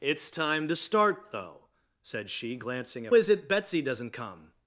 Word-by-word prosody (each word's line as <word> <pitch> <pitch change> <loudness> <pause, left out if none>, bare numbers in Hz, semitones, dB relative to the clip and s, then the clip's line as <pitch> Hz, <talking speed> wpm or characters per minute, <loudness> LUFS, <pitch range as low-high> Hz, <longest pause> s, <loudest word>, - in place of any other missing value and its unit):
"It's 145 +1 0
time 155 -1 -1
to 170 - -1
start, 210 +4 +2
though," - - -12 0.3
said - - -7
she, 120 +1 -4
glancing 125 0 -6
at - - -3
is 225 -2 +7
it 205 -1 +2
Betsy 195 -4 +1
doesn't 120 -4 -5
come?..." 90 -9 -13
155 Hz, 180 wpm, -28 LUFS, 120-200 Hz, 0.3 s, is